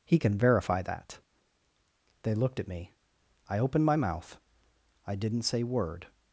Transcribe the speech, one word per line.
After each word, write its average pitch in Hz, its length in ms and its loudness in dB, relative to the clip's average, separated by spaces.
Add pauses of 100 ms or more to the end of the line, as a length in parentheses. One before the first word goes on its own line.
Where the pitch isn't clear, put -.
He 165 140 4
can 104 180 2
verify 101 440 4
that." - 380 -8 (1040)
They 110 120 0
looked 127 240 0
at 98 80 -6
me. 90 260 -10 (560)
I 101 100 -2
opened 135 260 2
my 151 100 4
mouth. 92 440 -4 (680)
I 101 80 -4
didn't 110 280 -2
say 120 200 -2
word. 98 440 -4 (260)